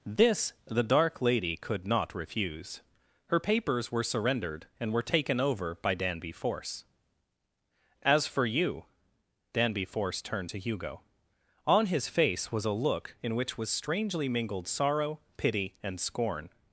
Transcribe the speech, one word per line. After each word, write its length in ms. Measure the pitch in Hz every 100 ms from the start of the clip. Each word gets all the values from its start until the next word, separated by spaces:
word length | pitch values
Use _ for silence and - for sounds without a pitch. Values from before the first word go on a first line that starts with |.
This 480 | - 107 233 208 - -
the 180 | - 113
dark 380 | 110 135 165 -
lady 340 | 123 120 87
could 300 | 82 - 101
not 300 | 92 113 85
refuse. 680 | 95 80 113 95 78 - - _ _ _ _ _
Her 120 | 170
papers 520 | - 226 185 123 113
were 120 | 117
surrendered 640 | 113 120 110 135 87 78 - _
and 120 | 113
were 120 | 113
taken 360 | - 165 143 123
over 360 | 139 107 85
by 200 | 85 101
Danby 360 | 92 92 85 82
Force. 540 | - 123 90 - - - _ _ _ _ _ _ _ _ _ _ _
"As 260 | 131 151 -
for 180 | -
you!" 400 | 120 120 170 73 - _ _ _ _ _ _
Danby 320 | 117 117 101
Force 360 | - 113 95 -
turned 280 | - 104 87
to 100 | 101
Hugo. 420 | 110 104 80 67 _ _ _ _ _ _ -
On 200 | 190 214
his 200 | 165 -
face 440 | - 139 87 -
was 140 | 110
a 60 | 107
look 440 | 104 139 87 - -
in 140 | 117
which 220 | 113 123 -
was 120 | 113
strangely 600 | - - 180 214 175 139
mingled 380 | 120 113 98 87
sorrow, 520 | - 143 151 147 156 _ -
pity 380 | 135 104 95 _
and 160 | 101 92
scorn. 500 | - - 113 78 80 _ _